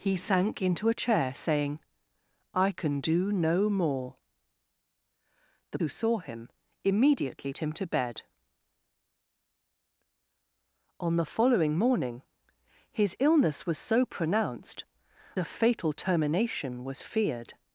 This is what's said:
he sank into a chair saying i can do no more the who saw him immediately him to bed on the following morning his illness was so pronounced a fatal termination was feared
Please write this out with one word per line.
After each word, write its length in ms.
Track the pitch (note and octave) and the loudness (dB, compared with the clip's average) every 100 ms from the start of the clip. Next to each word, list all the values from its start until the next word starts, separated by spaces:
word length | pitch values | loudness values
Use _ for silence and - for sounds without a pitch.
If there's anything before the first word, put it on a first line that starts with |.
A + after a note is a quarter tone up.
he 160 | G3 F#3+ | 0 0
sank 460 | - F#3 G3+ - | 2 2 2 0
into 260 | F#3 F3 A3 | 0 2 0
a 60 | |
chair 360 | A3+ - G3 C3 | 0 0 2 2
saying 440 | C3 - D3+ D3 D3 _ _ _ _ _ _ _ | -2 0 0 0 -4 _ _ _ _ _ _ _
i 160 | F#3 G3 | 0 0
can 300 | F3+ D#3 C#3+ | 0 -2 0
do 300 | D#3 E3+ G3 | 0 0 0
no 380 | G3+ D#3+ F3 G#3 | 0 2 2 0
more 460 | G3 E3 C3+ B2+ - _ _ _ _ _ _ _ _ _ _ _ _ _ _ _ | 0 0 -2 -6 -12 _ _ _ _ _ _ _ _ _ _ _ _ _ _ _
the 80 | D3 | -4
who 100 | D#3 | -2
saw 300 | - A3+ A3+ | 0 0 0
him 300 | D#3 A#2 A2+ _ _ _ | -4 -12 -12 _ _ _
immediately 720 | G3 G3 C#4 C4+ C3+ - C#3 C3+ | 0 4 4 4 -2 -4 -8 -4
him 160 | D#3 | -4
to 140 | D#3 F3+ | -4 -2
bed 340 | D3+ B2 A#2 - _ _ _ _ _ _ _ _ _ _ _ _ _ _ _ _ _ _ _ _ _ _ _ _ _ _ _ | 0 -2 -6 -16 _ _ _ _ _ _ _ _ _ _ _ _ _ _ _ _ _ _ _ _ _ _ _ _ _ _ _
on 180 | E3+ E3+ | 0 0
the 80 | |
following 500 | D#3+ - B3+ A3+ D3+ | 0 2 2 4 2
morning 460 | D3+ A#3+ A#3+ B2+ A#2+ _ _ _ _ _ _ _ | 2 2 0 -2 -6 _ _ _ _ _ _ _
his 260 | - G3+ - | -2 0 2
illness 460 | C#4+ D#4+ F3 - | 4 6 4 0
was 140 | - D#3 | -4 -4
so 260 | - A3+ | 0 0
pronounced 800 | B3+ - D#3 G#3 F3 A#2+ - - - _ _ _ - - | 0 -2 0 0 -2 -6 -10 -12 -14 _ _ _ -8 -6
a 80 | |
fatal 480 | E3 - A3+ A#3 D#3+ | -6 2 2 2 -2
termination 920 | - - E3+ D3+ E3+ A#3 - C3+ B2 | -2 0 0 2 0 -2 -4 -6 -8
was 200 | C3 C3+ | -8 -8
feared 500 | - A3 G3+ A#2+ A#2 - _ | -4 -2 -2 -4 -10 -20 _